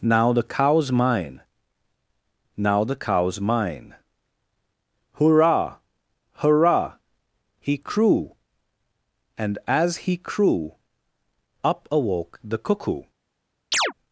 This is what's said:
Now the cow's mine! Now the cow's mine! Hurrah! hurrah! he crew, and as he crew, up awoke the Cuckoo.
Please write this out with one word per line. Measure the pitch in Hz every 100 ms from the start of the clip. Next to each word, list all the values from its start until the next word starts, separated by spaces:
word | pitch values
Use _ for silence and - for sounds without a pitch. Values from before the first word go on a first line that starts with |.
Now | 113 113 117
the | 120
cow's | - - 139 160 135
mine! | 123 127 113 76 65 _ _ _ _ _ _ _ _ _ _ _ -
Now | 104 101
the | 110
cow's | 139 - 92 90 92
mine! | 101 117 98 69 57 - _ _ _ _ _ _ _ _ _ _ _ -
Hurrah! | 156 156 165 135 80 - _ _ _ _ _ -
hurrah! | 151 151 170 143 76 - _ _ _ _ _ _
he | - 143
crew, | - - 220 123 76 _ _ _ _ _ _ _ _ _ _ -
and | 107 101 -
as | 139 175 170 -
he |
crew, | 175 - - 196 98 78 _ _ _ _ _ _ _ _ _
up | 147 170 _
awoke | 151 113 90 85 -
the | 107 110
Cuckoo. | - 104 - 73 - _ _ _ _ _ _ - - - _